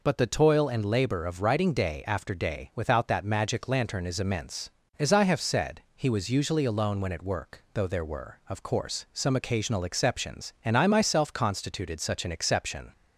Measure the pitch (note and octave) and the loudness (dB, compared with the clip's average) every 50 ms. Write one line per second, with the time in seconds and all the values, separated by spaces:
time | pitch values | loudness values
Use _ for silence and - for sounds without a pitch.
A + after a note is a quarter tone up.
0 | _ D3 C3 - B2+ G#2+ - - D#3 D#3 D3+ D3+ D3 C3+ B2 A2 G#2 G2+ A2 B2+ | _ 0 2 2 0 0 4 6 6 6 6 6 4 2 0 -2 0 2 2 2
1 | C3+ A#2+ G2+ F2 D#2+ F2 F2+ F2+ G2 A2 C3 D#3 F#3 F#3 C3 - G2+ E2 D2+ C#2+ | 2 2 0 -2 -2 -4 -4 0 2 2 4 4 2 2 2 2 0 0 -2 -4
2 | - G#2 G#2 G2 - - G2+ E2+ - F2 D2+ C2+ C2 - _ - G#2+ - B2 A#2 | -4 -2 -2 -2 -2 -4 -4 -2 -2 -4 -4 -6 -10 -10 _ -4 0 4 4 2
3 | A#2+ - A2+ F2+ F2+ G#2 G#2+ G#2+ A2 G2+ - A2 - - C3 C3+ A#2 - - F#2+ | 4 2 0 0 0 0 0 0 0 0 -2 -4 -2 -2 0 0 0 -2 -2 -4
4 | F2 F2+ F2 G2 F#2+ F#2+ G2 E2+ - - - - - - _ _ _ _ _ - | -4 -4 -2 -2 0 0 0 -2 -4 -8 -10 -12 -12 -12 _ _ _ _ _ -2
5 | D3+ C3+ G3 G#3 G#3 F#3 E3 - - - - A#2 D#2+ C2 - - - _ _ _ | 2 4 6 6 6 4 2 2 0 0 0 0 0 -2 -8 -14 -20 _ _ _
6 | - C3 A#2 G#2 F2 G#2+ B2 C#3 C#3+ - D#3+ D#3+ C#3+ B2 G#2+ G#2 G#2+ G#2 G2+ G2 | 0 0 0 0 0 2 0 0 2 2 0 0 0 0 0 0 0 0 0 -2
7 | G2 F#2 F2+ D#2 F2 F#2+ F#2+ E2 - _ - - _ _ _ A2+ G2+ F2 F#2+ F2 | -2 -4 -4 -6 -4 -4 -4 -4 -6 _ -18 -20 _ _ _ -2 -2 0 -2 -4
8 | D#2+ D#2 D#2 C2+ B1+ - - _ _ - G2 - _ - B2+ G2+ - - - - | -4 -4 -6 -8 -8 -12 -16 _ _ -10 -10 -10 _ -2 -2 -2 -2 -2 -8 -8
9 | - _ _ - - C#3+ C3 B2 - - B2 A2 G#2 - A#2 F#2+ F2 F2 - - | -8 _ _ -4 -2 0 0 0 0 0 -2 0 0 0 -2 -2 -2 -2 -2 0
10 | - B2+ - - - - - - - - _ _ _ A2+ A2 B2 E3 G3 G#3+ G#3+ | 0 0 0 0 -8 -8 -10 -12 -14 -16 _ _ _ 2 4 4 4 4 4 4
11 | G#3+ - - D#3+ D3+ - _ - A#2+ G#2 F#2+ - - F#2+ - - F#2 D#2+ E2 D2+ | 2 2 2 0 0 0 _ -2 0 0 0 -2 -8 -10 -8 -8 -6 -6 -6 -6
12 | - - G2+ - - F2+ E2 - - - B2+ F#2 - - - D2 B1 A1+ - _ | -4 -4 -4 -2 -4 -6 -4 -2 0 0 0 0 -2 -4 -10 -10 -12 -16 -20 _
13 | _ _ _ | _ _ _